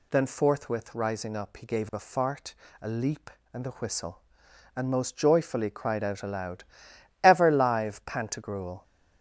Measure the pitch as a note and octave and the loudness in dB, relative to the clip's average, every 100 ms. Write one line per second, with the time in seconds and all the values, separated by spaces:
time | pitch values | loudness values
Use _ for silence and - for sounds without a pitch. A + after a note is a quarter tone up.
0 | _ C#3 C3 - D3 C#3+ - A#2 - A#2 | _ -2 0 0 2 2 -2 -6 -6 -4
1 | A2 A2 A2+ G#2+ G2+ - A#2 A2+ G#2+ G#2 | -4 -2 -6 -6 -8 -14 -6 -4 -4 -8
2 | - - C3 C#3+ - - - - A2 A2+ | -6 -4 -4 -4 -14 -20 -20 -12 -8 -4
3 | C3 D3+ - - _ A#2+ B2+ - A2+ - | -4 -4 -12 -20 _ -10 -10 -8 -8 -6
4 | E2+ - _ _ _ - - - C3 C3 | -10 -12 _ _ _ -20 -14 -6 -2 -2
5 | B2+ - D3 E3 D#3 A#2+ G#2+ - A#2 G#2+ | -2 2 4 4 2 -4 -4 -4 -4 -2
6 | G2+ G2+ G2+ G2 F#2 F2+ - - - - | -4 -4 -8 -8 -8 -10 -18 -20 -20 -20
7 | _ _ F#3 E3+ E3+ D3 B2 A2+ G#2+ G2+ | _ _ 8 8 6 6 4 2 -2 -6
8 | - B2+ A2 - A2 G2+ F2+ F#2 _ _ | -8 -6 -6 -8 -8 -6 -6 -10 _ _
9 | _ _ | _ _